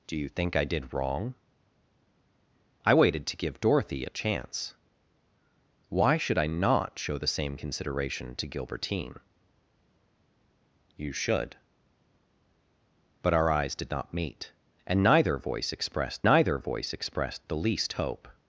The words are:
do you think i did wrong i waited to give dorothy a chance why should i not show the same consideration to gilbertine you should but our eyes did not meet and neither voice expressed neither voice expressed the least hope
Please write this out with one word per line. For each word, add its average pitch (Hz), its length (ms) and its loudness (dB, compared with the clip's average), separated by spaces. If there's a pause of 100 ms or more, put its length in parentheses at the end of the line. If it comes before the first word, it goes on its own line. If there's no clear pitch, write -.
do 80 100 -6
you 73 100 -4
think 87 280 -2
i 76 100 4
did 71 280 -4
wrong 71 420 -2 (1500)
i 107 120 6
waited 80 320 6
to - 100 -8
give 73 220 -4
dorothy 107 440 2
a - 60 -6
chance - 640 -6 (1160)
why 110 280 4
should 120 200 0
i 78 100 2
not 87 500 0
show 71 220 -4
the 73 80 -2
same 71 300 -2
consideration 69 800 -4
to - 120 -6
gilbertine 67 720 -6 (1800)
you 73 160 -6
should 65 460 -2 (1600)
but 85 120 4
our 80 180 4
eyes 73 240 0
did - 160 -8
not 71 220 -4
meet 85 400 -6 (340)
and 95 160 4
neither 107 340 4
voice 58 360 -4
expressed - 520 -4
neither 107 340 6
voice 58 360 -4
expressed - 560 -6
the 78 80 -2
least 98 360 -2
hope 67 360 -6 (180)